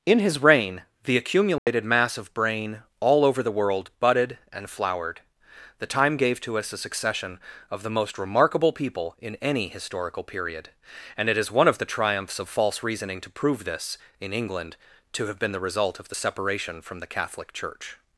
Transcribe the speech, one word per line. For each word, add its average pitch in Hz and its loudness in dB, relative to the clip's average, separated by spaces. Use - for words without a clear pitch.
In 208 6
his 180 2
reign 113 8
the 127 2
accumulated 127 2
mass 120 2
of 107 -14
brain 110 -2
all 143 6
over 131 4
the 110 0
world 101 0
budded 123 2
and 101 -10
flowered; 90 -4
the - -8
time 143 2
gave 123 0
to 113 -4
us 107 -4
a 101 -8
succession 101 -6
of 98 -8
the 110 -4
most 107 -2
remarkable 143 4
people 90 -6
in 110 -12
any 131 0
historical 90 -6
period, 85 -8
and 107 0
it 110 4
is 104 0
one 135 6
of 135 4
the - -4
triumphs 101 -2
of 95 -8
false 107 0
reasoning 104 -6
to - -16
prove 131 -2
this, 85 -8
in 98 -8
England, 95 -6
to 113 -4
have 104 -8
been 107 -2
the 98 -4
result 92 -2
of - -18
the - -12
separation 98 -4
from 90 -12
the 82 -14
Catholic 82 -6
Church. - -12